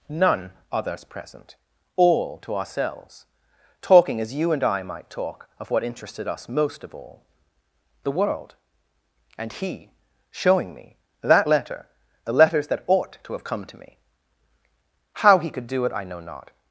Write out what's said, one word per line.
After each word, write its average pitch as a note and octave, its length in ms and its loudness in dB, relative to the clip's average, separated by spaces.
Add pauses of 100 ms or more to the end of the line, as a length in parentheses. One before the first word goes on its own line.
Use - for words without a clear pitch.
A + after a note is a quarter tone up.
None C#3+ 420 0 (200)
others G2 320 -4
present, - 520 -16 (400)
all B2 440 2
to A2 160 -8
ourselves, G2 720 -8 (560)
talking E3+ 380 6
as A2 140 -4
you D#3+ 180 0
and C#3 120 0
I G2 200 0
might F2 260 -12
talk - 380 -10 (120)
of - 120 -8
what A#2 120 2
interested A2 440 -8
us E2+ 220 -8
most D3 340 -4
of E2+ 100 -16
all C2+ 300 -18 (800)
the C#3 80 -2
world; C#3 440 -4 (800)
and A2+ 160 -8
he A#2 380 -8 (400)
showing D#3+ 420 2
me - 240 -20 (240)
that D#3 280 4
letter, - 420 -2 (360)
the A#2 80 -4
letters D#3 360 4
that - 180 -2
ought F#3 380 0
to - 80 -10
have F#2+ 120 -8
come G#2 200 -8
to - 120 -18
me. - 220 -20 (1200)
How G3 240 8
he D3+ 120 -4
could A#2+ 160 -6
do B2+ 180 -2
it B2 80 -2
I G2+ 120 -6
know F2+ 160 -10
not. E2 300 -14 (200)